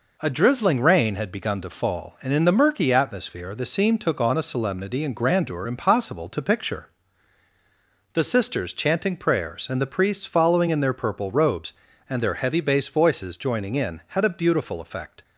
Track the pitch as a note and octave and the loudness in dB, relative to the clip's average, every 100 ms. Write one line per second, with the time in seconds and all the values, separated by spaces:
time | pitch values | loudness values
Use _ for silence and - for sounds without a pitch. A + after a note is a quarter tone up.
0 | _ _ D#3 C3 G#3+ C4 G#3 C3 C#3 F3+ | _ _ -4 2 2 4 2 4 4 4
1 | A2 G2 G#2 F#2+ G#2+ G2+ F#2 - A#2 E2+ | 2 0 -4 -4 -2 -2 -4 -4 -2 -2
2 | D#2 - C3 D3 E3 G3+ D4+ D4+ C3+ B2+ | -8 -10 -2 4 4 6 2 2 4 4
3 | C#3 G2 - F2+ F2+ A2 B2 - G#3+ A3 | 2 -4 -10 -10 -10 -6 -4 0 2 2
4 | - D3 A#2 C#3+ - B2+ A2 F#2 F#2+ B2+ | 0 0 0 0 -2 -2 -2 -4 -4 -4
5 | D3+ G#2+ A#2+ F#3+ D3 F2 G#2+ B2 - A#3 | -4 0 2 2 0 -4 -6 -2 2 2
6 | - F2 E2+ - C#3 A3+ - D#2 - _ | 0 -10 -6 -6 -2 -2 -2 -8 -10 _
7 | _ _ _ _ _ _ _ _ _ _ | _ _ _ _ _ _ _ _ _ _
8 | _ - D3+ B3+ - A2+ F#2 - D3 E3 | _ -2 2 2 2 -4 -4 -2 0 0
9 | G3 F3+ - A#2 D#2+ D#2+ - C3 C3 - | -2 -2 0 0 -2 -8 -6 -4 -2 0
10 | G3 G3 - E3+ E3 F3 E3+ D#3 C3+ B2+ | 0 0 -2 2 4 4 2 2 0 0
11 | A2+ G2+ G2 A#2+ D#3 F2+ - _ _ _ | -4 -2 -2 2 2 0 -8 _ _ _
12 | _ B2+ A2 E2+ C3 D#3+ C#3+ C#3 C3+ D3+ | _ -2 -2 0 0 0 2 0 0 2
13 | E3 - F#2 - C3+ A2+ G2 C3+ G#2+ E2+ | 2 2 -6 -6 -4 -2 -2 -2 -2 -6
14 | _ F#3 G#3 F3 E3+ E3 - E2+ D#2+ F#2+ | _ -2 -2 0 0 0 -2 -8 -6 -10
15 | D#2 - _ | -10 -18 _